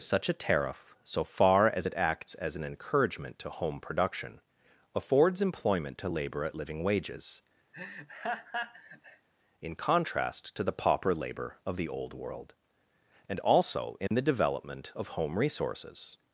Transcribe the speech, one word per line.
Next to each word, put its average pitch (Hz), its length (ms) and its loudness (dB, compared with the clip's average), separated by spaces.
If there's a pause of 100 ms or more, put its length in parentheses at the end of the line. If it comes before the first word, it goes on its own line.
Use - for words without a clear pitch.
Such - 280 2
a 170 40 0
tariff, - 680 0
so - 200 -2
far 95 460 6
as 92 180 -2
it 90 120 0
acts 82 380 0
as 80 200 -4
an 80 80 -4
encouragement 73 760 -2
to - 100 -10
home 76 320 -4
production, - 580 -2 (560)
affords 170 460 4
employment 95 560 0
to 98 120 -6
labor 73 380 -2
at 76 80 -2
living 78 300 -6
wages, 92 580 -2 (2250)
in 82 140 -6
contrast 151 800 0
to 104 80 -2
the 95 100 2
pauper 90 400 4
labor 62 440 -4 (100)
of 92 80 -2
the 87 140 -2
Old 67 240 -6
World, - 420 -10 (760)
and 98 120 -4
also 107 580 2
in 98 160 0
the 123 60 4
development 71 760 0
of - 140 -6
home 80 280 -2
resources. - 800 -4 (160)